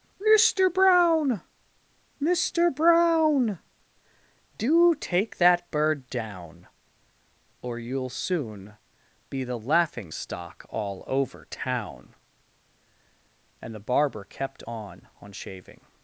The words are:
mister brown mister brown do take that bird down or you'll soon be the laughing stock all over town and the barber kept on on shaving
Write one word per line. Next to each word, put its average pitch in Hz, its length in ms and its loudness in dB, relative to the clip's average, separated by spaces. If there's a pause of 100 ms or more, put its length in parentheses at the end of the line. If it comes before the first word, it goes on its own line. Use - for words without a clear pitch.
(200)
mister 415 480 4
brown 339 720 4 (760)
mister 339 520 2
brown 311 880 2 (1000)
do 330 420 4
take - 380 -2
that 175 340 2
bird 151 380 0
down 90 580 -8 (960)
or 117 180 -6
you'll 127 300 -4
soon 107 640 -4 (560)
be 135 140 -4
the 123 160 -4
laughing 117 540 -2
stock 87 580 -10
all 101 360 -4
over 131 440 -4
town 101 640 -8 (1500)
and 117 140 -10
the 107 60 -8
barber 127 440 -2
kept - 440 -10
on 107 400 -10 (140)
on 104 100 -12
shaving 92 560 -14 (160)